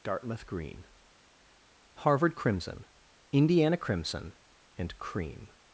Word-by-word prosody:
Dartmouth 115 Hz, -2 st, -5 dB
Green. 80 Hz, -7 st, -10 dB, 1.1 s
Harvard 155 Hz, +3 st, +4 dB
Crimson. 100 Hz, -, -2 dB, 0.5 s
Indiana 155 Hz, +3 st, +6 dB
Crimson 95 Hz, -, -4 dB, 0.4 s
and -, -, -7 dB
cream. -, -, -8 dB
130 Hz, 85 wpm, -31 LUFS, 95-155 Hz, 1.1 s, Indiana